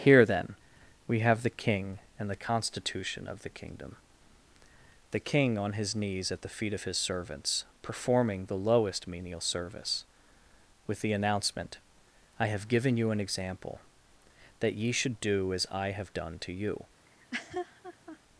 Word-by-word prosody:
Here, 135 -4 +13
then, - - -1 0.5
we 115 0 +2
have 115 +1 +5
the 115 - 0
king, 95 -3 -1 0.2
and 105 - -5
the 100 - -6
constitution 115 -2 -2
of - - -11
the - - -8
kingdom. - - -14 1.1
The - - 0
king 130 -7 +3
on 100 +1 -1
his 105 -1 -1
knees 100 -4 -2
at - - -5
the - - -10
feet 105 -1 -3
of 100 - -5
his 95 -2 -1
servants, 90 -2 0 0.2
performing 115 -7 +2
the 100 - -4
lowest 105 -2 +3
menial 90 -1 -9
service, 85 0 -1 0.8
with 105 -1 -4
the 110 - +1
announcement, 105 0 0 0.6
"I 115 - +3
have 105 0 -4
given 120 0 +4
you 115 -1 +2
an 105 - +1
example, 95 -2 -5 0.8
that - - +1
ye 115 +3 0
should 120 -2 +1
do 100 -3 +1
as 90 0 +2
I 95 +1 -2
have 100 -2 -8
done 85 0 -7
to 90 - -7
you." 105 +3 -4
105 Hz, 155 wpm, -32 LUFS, 95-115 Hz, 1.1 s, Here